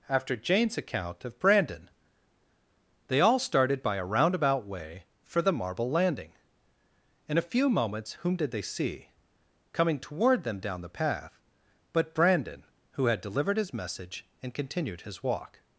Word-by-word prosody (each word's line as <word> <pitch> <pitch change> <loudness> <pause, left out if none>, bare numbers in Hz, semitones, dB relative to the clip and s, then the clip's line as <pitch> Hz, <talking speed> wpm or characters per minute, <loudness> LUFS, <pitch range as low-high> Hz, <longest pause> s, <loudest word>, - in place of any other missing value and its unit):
After 135 -1 +1
Jane's 200 - +2
account 90 -1 -5
of 120 -1 -9
Brandon, 195 -3 +4 1.2
they 130 +2 +3
all 245 +8 +7
started 135 - +2
by 105 -5 0
a 90 -2 -3
roundabout 135 - +3
way 90 -3 -10 0.2
for 170 - 0
the 195 - +4
marble 95 - -3
landing. 155 - 0 0.9
In 155 +2 0
a 170 +1 0
few 265 +3 +4
moments 110 - -1
whom 175 +1 -1
did 150 -7 -2
they 105 -4 -3
see, - - -5 0.6
coming 165 -4 +2
toward 220 - +2
them 110 -5 -4
down 95 -3 -5
the 85 - -11
path, - - -3 0.5
but 165 -1 0
Brandon, 170 -4 +3 0.3
who 130 - -1
had 115 -6 +2
delivered 145 - -1
his 205 -10 -1
message 95 -4 -7
and 125 -1 -8
continued 140 - -4
his - - -11
walk. - - -4
135 Hz, 155 wpm, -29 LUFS, 105-175 Hz, 1.2 s, all